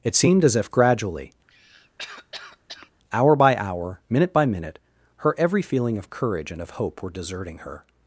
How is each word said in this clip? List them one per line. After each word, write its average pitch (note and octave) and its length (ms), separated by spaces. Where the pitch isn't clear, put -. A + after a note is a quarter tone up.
It A2+ 120
seemed F3+ 280
as B2+ 120
if A2 160
gradually, G#2+ 600
hour C3+ 220
by C3+ 220
hour, F2+ 520
minute D#3 240
by D3+ 140
minute, F2 320
her D3+ 200
every F3 240
feeling A#2+ 360
of F#2 120
courage F#2 420
and E2 100
of E2+ 100
hope - 300
were D#2 80
deserting F2 480
her. - 260